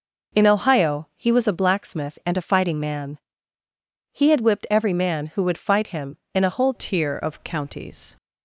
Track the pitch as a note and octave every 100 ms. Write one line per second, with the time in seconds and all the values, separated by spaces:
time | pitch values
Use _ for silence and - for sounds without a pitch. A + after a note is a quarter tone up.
0 | _ _ _ G#3+ G#3 G#3 C4 B3+ D#3+ D3
1 | - _ A#3+ A#3+ A3+ F3 F#3 G3 - E3
2 | D3 - - F3 - F#3 F3+ D3+ D3+ D3
3 | C#3+ D3+ _ _ _ _ _ _ _ _
4 | _ - C#4+ D4+ A3+ G#3 - G#3+ G#3 F3
5 | F3+ D#3 D#3 - F3+ E3+ - G3+ G#3+ D#3+
6 | C#3 B2+ _ F#3+ F#3+ - C4 B3 - F3+
7 | D3+ C#3 D#3 - - D#3+ C#3+ - - -
8 | - - _ _